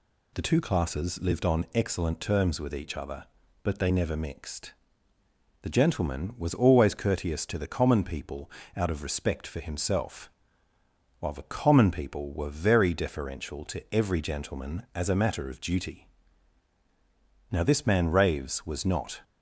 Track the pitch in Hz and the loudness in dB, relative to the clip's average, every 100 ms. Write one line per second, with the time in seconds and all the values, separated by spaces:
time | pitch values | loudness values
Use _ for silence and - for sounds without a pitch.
0 | _ _ _ - - 165 - 92 85 76 | _ _ _ -6 0 0 2 0 0 -2
1 | 87 - 92 85 90 80 - 113 113 - | -4 -2 -2 0 0 0 0 -2 -2 -2
2 | 82 82 - 101 92 80 73 71 71 73 | -2 -2 0 2 2 -2 -6 -8 -8 -10
3 | 71 71 - _ _ _ 107 95 92 92 | -8 -12 -14 _ _ _ -4 0 2 2
4 | 82 78 76 - - - - _ _ _ | 0 -2 -6 -8 -14 -14 -16 _ _ _
5 | _ _ _ _ _ _ - 113 156 - | _ _ _ _ _ _ -2 2 2 2
6 | 78 67 92 123 85 - 127 127 107 - | -4 -2 -6 -6 -6 4 6 8 6 4
7 | 101 92 87 76 - 82 76 - 127 117 | -2 0 -2 -6 -6 -8 -8 0 4 4
8 | 90 82 - 69 - - - - 87 78 | 2 -6 -8 -12 -12 -18 -14 -4 -2 -2
9 | 71 - 110 78 - 85 78 73 - 95 | -6 -4 -2 -4 -8 -10 -8 -8 -2 -2
10 | - - - _ _ _ _ _ _ _ | -4 -14 -20 _ _ _ _ _ _ _
11 | _ _ 78 71 - - 147 143 98 80 | _ _ -8 -8 -12 0 6 8 6 2
12 | 71 73 73 73 73 73 92 117 92 80 | -8 -8 -8 -6 -8 -2 4 6 4 4
13 | 78 - 69 67 - 73 76 87 - 107 | 2 2 -6 -8 -10 -10 -8 -10 0 0
14 | 101 87 73 73 71 67 65 87 - - | 2 0 0 -6 -6 -8 -6 -8 -6 -4
15 | 90 95 110 - 67 69 - 92 - 78 | 2 2 2 0 -8 -8 -2 -2 -2 -12
16 | _ _ _ _ _ _ _ _ _ _ | _ _ _ _ _ _ _ _ _ _
17 | _ _ _ _ _ 92 85 147 - 95 | _ _ _ _ _ 0 2 2 2 2
18 | 85 90 98 73 67 - - 73 92 85 | 4 4 4 2 -6 -10 -8 -4 -2 -2
19 | 58 - _ _ | -4 -16 _ _